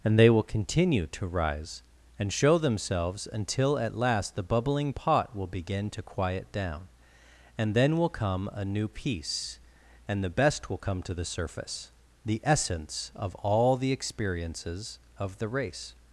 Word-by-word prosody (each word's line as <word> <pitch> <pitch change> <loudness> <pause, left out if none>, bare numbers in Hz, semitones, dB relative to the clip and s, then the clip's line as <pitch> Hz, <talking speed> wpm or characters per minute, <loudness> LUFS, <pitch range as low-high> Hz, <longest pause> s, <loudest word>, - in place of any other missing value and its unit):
And 110 0 +4
they 115 +1 +12
will 110 -2 +7
continue 130 - +2
to 95 - -6
rise 80 -7 -3 0.3
and 100 -2 -2
show 150 +9 +7
themselves 100 - -1
until 130 - +1
at 110 -3 -3
last 115 -5 +1
the 105 - -3
bubbling 140 +8 +1
pot 150 -2 +2
will 95 -2 -5
begin 100 +3 -5
to - - -9
quiet 95 -1 -4
down, 90 -4 -5 0.7
and 110 -2 0
then 140 +7 +6
will 170 0 +4
come 100 -6 -3
a 100 -1 -6
new 105 +2 -2
peace, 65 -7 -4 0.5
and 100 -1 -1
the 95 - -2
best 145 - +3
will 95 - -4
come 90 -1 -4
to 95 - -6
the 90 0 -5
surface - - -6 0.3
the 110 +1 -1
essence 90 - +1
of - - -6
all 115 +5 +4
the 130 +1 0
experiences 85 - -4 0.2
of 100 +1 -7
the 110 - -3
race. - - -5
100 Hz, 165 wpm, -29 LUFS, 90-120 Hz, 0.7 s, they